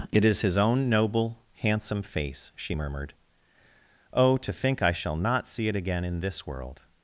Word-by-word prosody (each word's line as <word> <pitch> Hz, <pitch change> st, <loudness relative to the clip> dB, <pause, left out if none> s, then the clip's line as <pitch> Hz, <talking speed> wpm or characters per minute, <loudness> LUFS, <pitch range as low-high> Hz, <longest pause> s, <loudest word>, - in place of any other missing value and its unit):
"It 105 Hz, 0 st, +5 dB
is 110 Hz, -2 st, +5 dB
his 100 Hz, -3 st, +2 dB
own 120 Hz, +6 st, +3 dB
noble, 115 Hz, +1 st, +2 dB, 0.2 s
handsome 105 Hz, -1 st, 0 dB
face," 75 Hz, -9 st, -5 dB
she -, -, -5 dB
murmured. 70 Hz, -1 st, -6 dB, 1.0 s
"Oh, 130 Hz, +1 st, +6 dB
to 130 Hz, -, -5 dB
think 130 Hz, 0 st, -1 dB
I 85 Hz, -, +5 dB
shall 85 Hz, -3 st, -3 dB
not 115 Hz, +11 st, 0 dB
see 115 Hz, -3 st, -1 dB
it 110 Hz, -, -1 dB
again 90 Hz, -2 st, -2 dB
in 90 Hz, -1 st, -4 dB
this 95 Hz, +2 st, -4 dB
world! 65 Hz, 0 st, -10 dB
100 Hz, 180 wpm, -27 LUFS, 85-115 Hz, 1.0 s, Oh